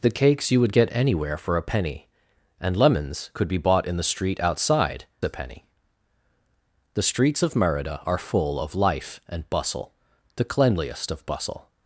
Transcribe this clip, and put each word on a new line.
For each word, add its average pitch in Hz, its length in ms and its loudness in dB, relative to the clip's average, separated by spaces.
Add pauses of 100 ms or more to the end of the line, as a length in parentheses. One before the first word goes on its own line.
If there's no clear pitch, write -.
The 120 100 4
cakes 143 400 2
you 127 80 6
would 117 140 4
get 117 180 6
anywhere 85 460 0
for 85 200 -2
a 82 40 0
penny, - 460 -4 (520)
and 92 160 -2
lemons 92 580 2
could 90 140 -2
be 90 100 -2
bought 92 280 2
in 87 120 -4
the 85 60 -2
street - 360 -4
outside 85 680 0 (180)
a - 60 -2
penny. - 360 -12 (1300)
The 104 80 0
streets 143 400 2
of 170 120 -2
Merida 76 500 0
are 90 120 0
full 73 420 -2
of - 160 -6
life 92 540 -2
and 82 200 -8
bustle, - 440 -4 (420)
the 120 100 -2
cleanliest 90 680 0
of - 140 -8
bustle. - 440 -8 (160)